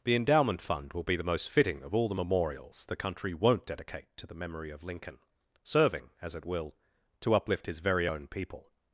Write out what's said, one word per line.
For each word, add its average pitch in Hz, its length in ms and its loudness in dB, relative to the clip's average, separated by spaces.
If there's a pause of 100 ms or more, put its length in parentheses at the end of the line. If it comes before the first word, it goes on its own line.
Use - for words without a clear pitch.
The 120 120 4
Endowment 123 480 4
Fund 71 300 -4
will 85 100 -4
be 90 120 2
the 85 80 -4
most 85 240 0
fitting 82 360 2
of 82 100 -6
all 113 160 2
the 98 60 -2
memorials 90 720 -2
the - 100 -6
country 95 380 -4
won't 101 340 4
dedicate 82 400 -8 (140)
to - 80 -14
the 82 80 -14
memory 82 360 -8
of 73 140 -14
Lincoln, 85 360 -10 (440)
serving, 95 460 2 (100)
as 85 140 -8
it 78 100 -8
will, 82 300 -4 (460)
to 113 120 2
uplift 104 320 2
his 80 140 -6
very 87 280 2
own 76 220 -2
people. - 440 -10 (240)